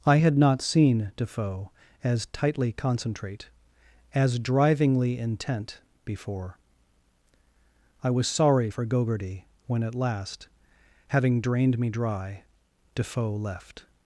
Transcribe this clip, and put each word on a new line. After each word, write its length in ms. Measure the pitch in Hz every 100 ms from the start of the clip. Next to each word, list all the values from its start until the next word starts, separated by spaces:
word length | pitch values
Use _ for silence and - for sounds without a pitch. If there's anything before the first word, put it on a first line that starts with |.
I 120 | - 147
had 220 | 160 143
not 240 | 147 131
seen 500 | - 165 147 117 101 -
Defoe 540 | 120 - 101 95 98 _ _ _
as 240 | 123 120 -
tightly 440 | - 147 147 123
concentrate, 800 | - 135 120 117 104 98 101 - _ _ _ _ _ _
as 260 | 139 131 120
drivingly 800 | 117 131 147 147 147 131 123 123
intent, 600 | 117 110 - 117 104 - _ _ -
before. 520 | 101 - 98 92 - _ _ _ _ _ _ _ _ _ _ _ _ _ _
I 80 | 127
was 180 | 123 123
sorry 420 | - 151 131 113
for 180 | 113
Gogarty 600 | 113 123 113 110 95 92 _ _
when 180 | - 117
at 120 | 113
last, 540 | 123 127 104 95 - - _ _ _ _ _ _
having 320 | 139 127 120
drained 380 | 117 123 131 120
me 100 | 120
dry, 540 | 110 113 101 95 95 _ _ _ _ _
Defoe 400 | - - - 113
left. 500 | 104 104 90 - - _ _